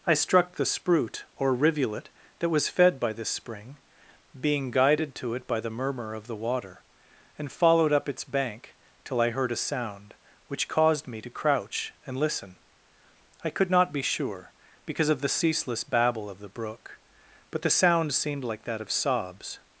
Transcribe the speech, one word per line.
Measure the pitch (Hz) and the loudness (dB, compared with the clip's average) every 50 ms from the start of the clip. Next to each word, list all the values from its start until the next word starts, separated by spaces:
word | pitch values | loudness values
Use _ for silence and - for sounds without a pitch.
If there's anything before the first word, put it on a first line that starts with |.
| _ | _
I | 185 160 | 2 2
struck | - - - - 185 175 - - | 2 2 4 4 4 4 4 -2
the | - 135 | -2 -2
spruit | - - - _ 180 175 160 123 107 - - - _ _ | -2 -2 -4 _ 2 2 2 2 -2 -6 -12 -14 _ _
or | - 135 135 127 | -2 0 2 2
rivulet | 123 143 160 151 151 135 110 104 117 - - _ - - - _ _ | 4 2 2 2 2 -2 -2 -2 -6 -10 -12 _ -20 -20 -20 _ _
that | 175 170 | -2 0
was | 165 151 - - | 2 0 0 0
fed | - - 180 180 147 127 | 4 4 4 4 4 2
by | - 110 107 | -2 -2 -2
this | 110 110 - | -4 -6 -6
spring, | - - _ - 113 104 104 120 143 - _ _ _ _ - - - _ _ _ - 131 | -6 -8 _ -10 -12 -12 -12 -16 -18 -20 _ _ _ _ -20 -20 -20 _ _ _ -12 -2
being | 131 147 147 143 135 127 | 0 0 0 0 -2 0
guided | 120 131 131 139 151 143 156 139 127 | 2 4 6 6 4 2 0 -6 -6
to | - - 117 117 | -8 -6 -4 -4
it | 127 - | -4 -4
by | - 117 110 | -4 -4 -4
the | 110 113 | -2 -4
murmur | 110 117 131 139 139 123 113 110 110 | -6 -4 -4 -4 -4 -4 -6 -8 -8
of | 110 107 | -10 -8
the | 120 117 | -8 -8
water, | 104 110 117 127 127 101 95 90 - _ _ _ _ _ _ - _ _ _ _ | -6 -4 -2 -4 -4 -6 -8 -18 -20 _ _ _ _ _ _ -20 _ _ _ _
and | - 151 139 | -10 -10 -10
followed | - - 175 165 165 165 160 151 147 | -2 2 4 6 6 6 6 4 4
up | 143 - - | 2 2 0
its | 127 - - | -6 -6 -8
bank | - 120 139 135 120 104 117 - - - _ _ _ _ _ _ | -2 -2 -2 -2 -2 -6 -10 -16 -20 -20 _ _ _ _ _ _
till | - 135 120 | -4 0 2
I | 117 120 | 2 2
heard | 110 131 131 117 | 2 0 0 0
a | 120 | 0
sound | - - - 147 127 120 107 101 101 101 101 - _ _ _ _ _ _ | -2 -2 -4 -4 -4 -4 -6 -8 -12 -18 -20 -20 _ _ _ _ _ _
which | _ 143 - - | _ -6 -6 -6
caused | - - 160 160 160 160 143 - | 0 2 4 4 4 4 2 -4
me | 131 117 110 | -8 -10 -10
to | - 120 | -10 -10
crouch | - - - 151 139 123 98 - - - - - - _ _ | -12 0 2 2 2 2 -2 -6 -8 -8 -8 -8 -14 _ _
and | - 127 | -8 -2
listen. | 131 151 151 - - - 95 92 _ _ _ _ _ _ _ _ _ _ _ _ _ _ _ _ _ - | -2 0 0 -2 -4 -8 -12 -18 _ _ _ _ _ _ _ _ _ _ _ _ _ _ _ _ _ -8
I | 165 | -6
could | - - 190 165 | 0 0 0 4
not | 185 180 180 175 147 | 4 4 4 2 0
be | 143 | -4
sure | 131 - - - 147 117 98 92 92 - _ _ _ - - _ _ | -4 -4 -2 -2 -2 -4 -4 -8 -12 -18 _ _ _ -20 -20 _ _
because | - 147 - 156 | -8 -2 0 2
of | 147 151 127 | 2 2 2
the | 139 135 | 0 -2
ceaseless | - - - 160 156 - - - 120 - - | -2 2 0 0 0 0 -4 -4 -4 -6 -4
babble | - - 120 120 123 117 113 104 104 | 0 2 4 4 2 2 -2 -8 -8
of | 95 95 | -10 -12
the | 104 98 | -14 -14
brook, | _ 117 113 107 110 - _ - - - _ _ _ _ _ _ - - _ _ | _ -8 -8 -8 -8 -12 _ -20 -20 -20 _ _ _ _ _ _ -20 -20 _ _
but | - 156 | -8 -2
the | - 170 | 0 0
sound | - - 190 180 170 165 160 151 135 | 2 4 4 4 4 4 2 0 -2
seemed | - - 151 147 143 131 | -2 -2 -2 -4 -4 -4
like | 117 110 110 - | -4 -6 -6 -6
that | 123 113 107 | -6 -6 -6
of | 110 - | -4 -4
sobs. | - - - 143 131 117 95 92 92 98 - - - - _ _ _ _ | -4 -2 0 0 0 0 -2 -6 -10 -14 -14 -14 -14 -16 _ _ _ _